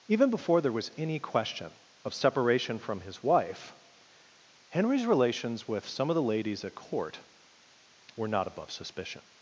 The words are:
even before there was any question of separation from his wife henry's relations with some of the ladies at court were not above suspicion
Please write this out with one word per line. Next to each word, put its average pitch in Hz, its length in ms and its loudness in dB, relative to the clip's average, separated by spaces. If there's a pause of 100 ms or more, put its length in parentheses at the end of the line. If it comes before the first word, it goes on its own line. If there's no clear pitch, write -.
even 226 220 6
before 175 320 4
there 139 100 2
was 110 260 -2
any 160 220 -2
question - 540 -2 (340)
of 110 80 -6
separation 123 640 2
from 98 220 -6
his 92 220 -14
wife 117 500 0 (960)
henry's 233 360 0
relations 123 640 2
with 107 200 -4
some 139 220 -2
of 170 60 0
the 165 60 4
ladies 107 420 0
at 98 120 -10
court 90 460 -6 (960)
were 110 120 -4
not 98 200 0
above - 240 -12
suspicion - 500 -10 (200)